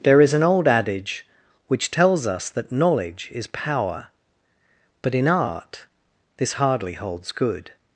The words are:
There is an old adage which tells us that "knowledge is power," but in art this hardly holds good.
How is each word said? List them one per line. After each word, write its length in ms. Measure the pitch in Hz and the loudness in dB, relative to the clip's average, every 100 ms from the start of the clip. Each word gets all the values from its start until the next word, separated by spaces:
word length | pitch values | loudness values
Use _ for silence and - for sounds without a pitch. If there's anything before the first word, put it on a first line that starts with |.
There 180 | 139 139 | 8 8
is 120 | 143 | 8
an 100 | 151 | 6
old 240 | 165 190 147 | 2 4 4
adage 580 | 117 107 98 98 - - _ _ _ _ | 2 2 -6 -8 -12 -16 _ _ _ _
which 240 | 127 - | -4 -2
tells 340 | 160 185 180 | 2 2 2
us 240 | 117 92 - | -2 -4 -6
that 220 | - - | -8 -4
"knowledge 580 | 127 175 135 87 92 - | 0 2 0 -4 -10 -12
is 160 | 120 110 | -10 -10
power," 600 | - 147 143 98 82 - _ _ _ _ _ _ _ _ _ | -10 -6 -4 -4 -6 -14 _ _ _ _ _ _ _ _ _
but 120 | 127 | -4
in 140 | 127 139 | 0 0
art 580 | 180 110 85 - - - _ _ _ _ _ | 0 -2 -6 -14 -20 -20 _ _ _ _ _
this 160 | - | -6
hardly 400 | - 139 131 92 | 0 0 0 -4
holds 380 | 85 101 87 - | -8 -8 -8 -12
good. 400 | - 123 87 - - _ | -4 -4 -4 -12 -20 _